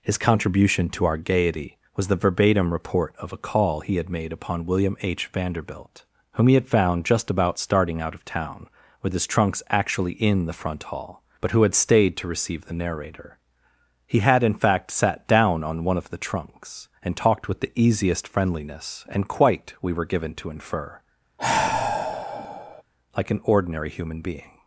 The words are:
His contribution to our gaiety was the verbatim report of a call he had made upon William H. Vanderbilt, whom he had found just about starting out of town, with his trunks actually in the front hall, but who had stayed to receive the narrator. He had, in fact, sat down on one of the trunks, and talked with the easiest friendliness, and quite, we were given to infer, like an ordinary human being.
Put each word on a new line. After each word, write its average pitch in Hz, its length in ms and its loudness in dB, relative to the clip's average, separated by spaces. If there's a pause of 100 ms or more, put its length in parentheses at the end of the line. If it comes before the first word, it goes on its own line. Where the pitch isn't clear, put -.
His - 160 -2
contribution 98 720 4
to - 160 0
our 80 120 2
gaiety 82 600 -2 (180)
was 98 120 -2
the 98 80 2
verbatim 95 580 2
report 85 460 -2
of - 120 -10
a - 60 -12
call 87 440 0
he 98 160 -2
had 85 120 -4
made 82 240 -6
upon 85 320 -6
William 95 360 0
H. 90 260 -4
Vanderbilt, 85 800 -8 (260)
whom 117 160 4
he 131 80 8
had 131 140 2
found 87 360 2
just - 240 0
about 90 300 0
starting 85 420 0
out 80 140 -6
of - 100 -20
town, - 420 -8 (360)
with 92 100 -2
his - 140 -2
trunks 101 420 2
actually 95 440 0
in 101 340 2
the 82 60 -6
front 78 300 -8
hall, - 400 -12 (160)
but 92 120 -2
who 113 100 6
had 101 140 4
stayed 104 420 4
to - 100 -8
receive 82 380 -6
the - 80 -10
narrator. 80 640 -8 (720)
He - 120 2
had, 127 220 4
in 110 140 2
fact, 95 340 2
sat - 380 -2
down 101 360 4
on 80 200 -4
one 90 140 0
of - 120 -6
the 85 80 -10
trunks, - 720 -10 (140)
and - 120 -4
talked - 320 0
with - 120 -4
the - 160 -6
easiest 104 520 2
friendliness, 78 840 -6
and 98 180 -2
quite, - 540 2
we 90 120 -2
were 82 120 -2
given 80 300 -4
to - 140 -10
infer, 76 520 -8 (2250)
like - 140 -4
an 104 140 -2
ordinary 85 440 2
human 80 320 -8
being. 80 460 -10